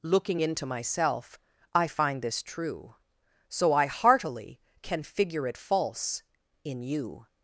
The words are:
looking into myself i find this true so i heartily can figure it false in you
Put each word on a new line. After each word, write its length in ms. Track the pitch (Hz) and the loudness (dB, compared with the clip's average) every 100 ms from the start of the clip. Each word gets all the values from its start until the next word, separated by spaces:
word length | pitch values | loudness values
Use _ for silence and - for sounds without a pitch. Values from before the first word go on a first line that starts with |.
looking 380 | 160 190 196 170 | 2 0 2 0
into 260 | 160 156 135 | 0 -2 -4
myself 720 | 123 117 - 156 120 - - _ _ _ | -4 -4 0 2 0 -6 -20 _ _ _
i 120 | 175 170 | 0 2
find 360 | - 147 135 | 0 0 0
this 200 | 120 - | -4 -6
true 520 | - - 165 87 117 - _ _ _ _ _ | -8 -6 -6 -6 -12 -20 _ _ _ _ _
so 240 | - 175 | 2 4
i 120 | 147 139 | 6 2
heartily 760 | - 233 262 160 120 101 131 _ _ | 4 6 6 2 -8 -12 -18 _ _
can 200 | - 170 | -6 -6
figure 440 | 147 - 190 160 127 | -4 -2 0 0 -4
it 120 | - | -6
false 640 | - 196 127 107 - - _ _ _ _ | -2 0 0 -4 -8 -8 _ _ _ _
in 180 | 151 127 | -8 -6
you 440 | 123 151 113 73 113 _ | -4 -4 -4 -10 -18 _